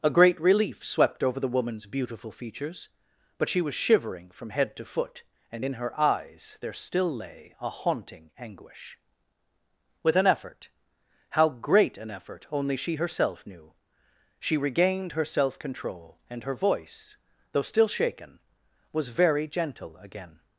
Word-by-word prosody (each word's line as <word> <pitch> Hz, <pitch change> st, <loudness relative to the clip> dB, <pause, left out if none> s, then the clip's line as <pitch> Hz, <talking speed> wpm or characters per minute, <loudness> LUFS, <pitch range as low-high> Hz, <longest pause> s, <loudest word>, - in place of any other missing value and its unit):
A 150 Hz, -, +5 dB
great 180 Hz, +2 st, +7 dB
relief 200 Hz, +5 st, +3 dB
swept -, -, +4 dB
over 130 Hz, +1 st, 0 dB
the 135 Hz, -, -1 dB
woman's 120 Hz, -4 st, -2 dB
beautiful 115 Hz, 0 st, -6 dB
features, 145 Hz, +10 st, -7 dB, 0.5 s
but -, -, 0 dB
she 180 Hz, -, +3 dB
was 150 Hz, -5 st, -3 dB
shivering 90 Hz, -, +2 dB
from 90 Hz, -, -13 dB
head -, -, -1 dB
to -, -, -9 dB
foot, -, -, -5 dB, 0.3 s
and 115 Hz, +2 st, -6 dB
in 135 Hz, 0 st, -3 dB
her 120 Hz, +4 st, -6 dB
eyes 150 Hz, -, 0 dB
there -, -, -7 dB
still 180 Hz, -3 st, +2 dB
lay 115 Hz, -4 st, -12 dB
a -, -, -3 dB
haunting 80 Hz, -1 st, -5 dB
anguish. 110 Hz, -6 st, -14 dB, 1.0 s
With 160 Hz, +2 st, +3 dB
an 190 Hz, +1 st, +5 dB
effort -, -, 0 dB, 0.6 s
how 160 Hz, 0 st, +5 dB
great 175 Hz, -, +3 dB
an 110 Hz, 0 st, -10 dB
effort 95 Hz, -3 st, -13 dB
only 140 Hz, -2 st, -1 dB
she 160 Hz, +5 st, -2 dB
herself 175 Hz, +2 st, -1 dB
knew 85 Hz, -5 st, -17 dB, 0.7 s
she 155 Hz, -, +1 dB
regained 180 Hz, +6 st, +1 dB
her 160 Hz, 0 st, -1 dB
self 135 Hz, -3 st, +3 dB
control, 90 Hz, -, -9 dB
and 120 Hz, -1 st, -9 dB
her 135 Hz, 0 st, -4 dB
voice, -, -, 0 dB, 0.4 s
though 140 Hz, -, +2 dB
still 225 Hz, +9 st, +5 dB
shaken, 475 Hz, -, -2 dB, 0.5 s
was 155 Hz, -4 st, 0 dB
very 155 Hz, +3 st, +2 dB
gentle 145 Hz, -, -5 dB
again. 90 Hz, -4 st, -15 dB
140 Hz, 155 wpm, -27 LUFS, 115-170 Hz, 1.0 s, great